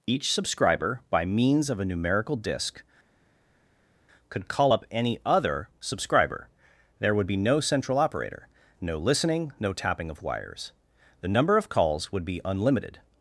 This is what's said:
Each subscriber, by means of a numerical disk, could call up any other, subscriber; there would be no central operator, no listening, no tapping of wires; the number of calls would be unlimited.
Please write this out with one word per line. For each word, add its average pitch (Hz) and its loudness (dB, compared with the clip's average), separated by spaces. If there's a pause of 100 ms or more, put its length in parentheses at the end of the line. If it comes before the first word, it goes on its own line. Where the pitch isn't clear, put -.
Each 131 -2
subscriber, 98 0 (100)
by 85 2
means 131 2
of 104 -4
a 98 -2
numerical 92 -2
disk, - -6 (1500)
could - -8
call 139 4
up 107 2
any 117 -2
other, 113 0 (120)
subscriber; - 0 (520)
there 104 2
would 104 2
be 98 -2
no 117 2
central 135 0
operator, 85 -4 (320)
no 82 -4
listening, 147 0
no 101 -2
tapping 87 -4
of 78 -14
wires; 50 -8 (500)
the 87 -4
number 147 4
of 208 -2
calls 80 0
would 95 -4
be 90 -4
unlimited. 101 0 (220)